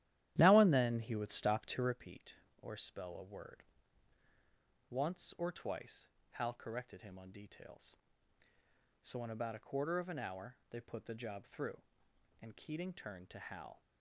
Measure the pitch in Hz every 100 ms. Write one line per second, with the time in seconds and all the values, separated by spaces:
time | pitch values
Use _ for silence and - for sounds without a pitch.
0 | _ _ _ - 175 208 202 135 120 120
1 | 110 110 104 - - 107 - - 123 120
2 | 90 - - - _ _ 113 107 - -
3 | 90 90 95 98 85 - - _ _ _
4 | _ _ _ _ _ _ _ _ _ 120
5 | 151 185 - - 175 - 107 90 - -
6 | - _ _ - 120 120 123 117 - 92
7 | 107 92 95 101 104 - - - - -
8 | _ _ _ _ - _ _ _ _ _
9 | - 123 117 113 117 110 - 139 147 180
10 | 180 156 104 92 110 - _ 120 - 113
11 | - 113 117 101 - - 127 - _ _
12 | _ _ _ _ 117 - - 156 185 175
13 | 107 92 92 104 - 90 62 - _ _